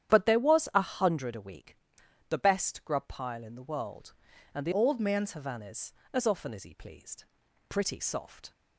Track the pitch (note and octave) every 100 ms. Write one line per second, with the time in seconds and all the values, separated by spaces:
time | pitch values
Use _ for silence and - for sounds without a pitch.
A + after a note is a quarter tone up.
0 | _ G#3+ A3+ A3+ C4+ D#4+ - - F#3+ -
1 | F#3 D#3+ B2+ A2+ G2 D#2 - _ _ _
2 | _ _ _ D3+ G3+ F#3+ - - - C#3+
3 | - - B2+ A#2 A2 A#2+ C3 D3 A2 -
4 | - _ _ - - C#3+ C#3+ F#3 B3 B3
5 | G#3 G3+ G3+ D#3+ C#3 A#2+ G2+ F#2 - _
6 | _ C4 A#3+ F#3+ C3+ G#2+ - - - -
7 | - - _ _ _ _ _ G3 G3 -
8 | - - - - - _ _